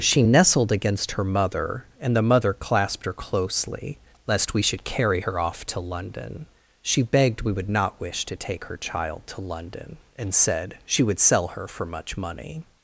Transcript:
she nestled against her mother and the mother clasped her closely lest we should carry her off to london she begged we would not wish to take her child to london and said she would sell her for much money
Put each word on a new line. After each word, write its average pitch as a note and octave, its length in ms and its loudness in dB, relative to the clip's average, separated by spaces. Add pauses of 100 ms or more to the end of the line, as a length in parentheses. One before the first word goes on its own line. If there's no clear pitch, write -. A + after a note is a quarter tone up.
she - 220 4
nestled B2 500 6
against G2+ 400 0
her G#2 120 -2
mother F#2+ 600 -2 (140)
and B2 160 0
the A2 60 4
mother A2 320 4
clasped - 520 -2
her - 80 -4
closely - 840 -4 (300)
lest - 260 0
we G#2 80 2
should - 220 -2
carry G2+ 380 0
her F#2 180 -4
off E2+ 260 -4
to - 140 -6
london F2+ 640 -10 (360)
she - 200 0
begged B2+ 400 2
we A2 100 0
would F#2+ 180 -4
not G2+ 340 0
wish F2 240 -6
to - 100 -8
take - 300 -8
her F2 120 -12
child E2 500 -6
to - 140 -10
london F2 560 -10 (200)
and G2+ 180 -2
said F2+ 500 2
she - 180 2
would - 160 2
sell F2+ 280 6
her F#2 200 -10
for - 180 -8
much E2 320 -10
money G2 480 -10 (180)